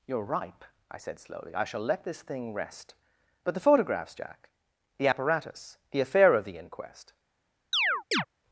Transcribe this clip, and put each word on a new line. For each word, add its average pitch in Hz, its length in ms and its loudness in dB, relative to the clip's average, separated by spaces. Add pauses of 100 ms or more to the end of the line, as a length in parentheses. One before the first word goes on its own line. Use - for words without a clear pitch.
"You're 123 160 -2
ripe," 160 420 -6 (240)
I - 80 -14
said 82 220 -10
slowly. 82 340 -14
"I 95 100 -2
shall 104 200 -6
let 143 220 -2
this - 180 -10
thing 123 320 -8
rest. - 400 -10 (480)
But 180 100 -2
the 180 140 0
photographs, 156 480 4
Jack - 320 -14 (520)
the 139 120 4
apparatus - 720 -2 (120)
the 139 100 0
affair 185 340 8
of 104 100 2
the 90 140 -12
inquest?" - 560 -16 (1400)